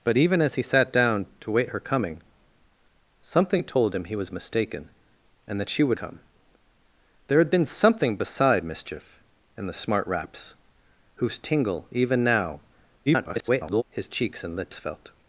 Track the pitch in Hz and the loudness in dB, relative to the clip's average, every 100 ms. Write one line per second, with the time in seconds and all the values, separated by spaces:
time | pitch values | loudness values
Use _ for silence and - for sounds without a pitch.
0 | - 117 170 180 147 - - 135 127 123 | 2 2 4 4 2 0 2 2 4 4
1 | 120 107 95 _ - 110 123 104 - 135 | 4 2 -4 _ 0 0 0 -6 -2 -2
2 | 92 78 _ _ _ _ _ _ _ _ | -2 -6 _ _ _ _ _ _ _ _
3 | _ _ - 170 185 180 - 131 110 92 | _ _ 0 0 2 0 0 2 2 0
4 | 85 107 92 90 - 113 107 76 73 _ | -6 -6 -6 -8 -4 -2 -2 -6 -12 _
5 | _ _ _ _ - 101 101 - 147 113 | _ _ _ _ -8 -6 -4 0 2 0
6 | 82 82 _ _ _ _ _ _ _ _ | -4 -14 _ _ _ _ _ _ _ _
7 | _ _ - 143 165 180 151 - 220 226 | _ _ 2 2 4 2 0 4 2 4
8 | 127 98 95 - 135 101 82 78 - 78 | -2 0 -6 2 4 4 0 -10 -10 -14
9 | - _ _ _ _ - 98 - - 104 | -14 _ _ _ _ -10 -8 -6 -2 0
10 | - 90 78 - - - _ _ _ _ | 0 -4 -4 -14 -16 -18 _ _ _ _
11 | _ - 117 - - 151 110 85 - 123 | _ -6 -4 -4 -2 0 0 -2 -4 -2
12 | 123 123 120 113 85 73 _ _ _ _ | 0 2 2 2 0 -8 _ _ _ _
13 | 139 135 - - - 127 80 104 - - | 2 2 0 -6 0 0 0 -2 -2 -8
14 | - - 120 - 90 87 90 - 76 80 | -8 -4 -4 -4 -8 -8 -8 -10 -10 -12
15 | - _ | -18 _